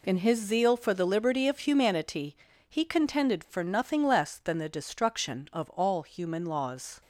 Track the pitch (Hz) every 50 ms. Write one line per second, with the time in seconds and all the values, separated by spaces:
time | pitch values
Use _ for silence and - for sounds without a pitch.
0 | - 190 185 180 180 226 240 226 214 196 220 233 233 240 247 240 - 233 196 185
1 | 180 180 196 214 220 254 254 262 262 277 269 - - 302 285 277 254 220 185 160
2 | 151 - - 165 143 147 - _ - _ _ _ _ _ - 311 320 320 - 339
3 | 302 277 - 294 285 262 208 160 - _ - 185 170 175 190 220 254 - 311 302
4 | 294 277 254 185 147 - - - _ - 165 165 156 151 - 156 - - - -
5 | 226 226 226 - - - 120 127 143 - - 170 156 - - 175 180 196 190 170
6 | 147 - - - 175 165 160 165 175 165 156 147 135 127 127 127 - - - -
7 | _